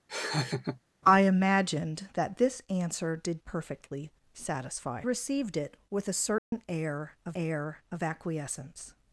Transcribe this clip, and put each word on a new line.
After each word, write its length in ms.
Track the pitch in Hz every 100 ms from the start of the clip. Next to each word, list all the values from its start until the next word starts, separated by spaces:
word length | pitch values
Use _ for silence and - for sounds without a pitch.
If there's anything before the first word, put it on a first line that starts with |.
| _ - - 151 131 131 135 131 _ _ -
I 160 | 190
imagined 840 | 196 185 190 196 190 151 165 156 190
that 240 | - 165 190
this 240 | 247 - -
answer 480 | 185 175 - 165 160
did 260 | 175 170 -
perfectly 680 | 170 - - - 139 151 _ _
satisfy 680 | - - 143 - - 139 120
received 560 | 240 247 - 277 233 180
it 180 | 190 - _
with 160 | 202 196
a 60 |
certain 500 | 185 - 214 _ 226 -
air 480 | 165 156 147 151 _
of 120 | 175 165
air 480 | 160 156 151 147 _
of 120 | 165
acquiescence. 920 | 160 160 175 156 143 - 139 - - _ _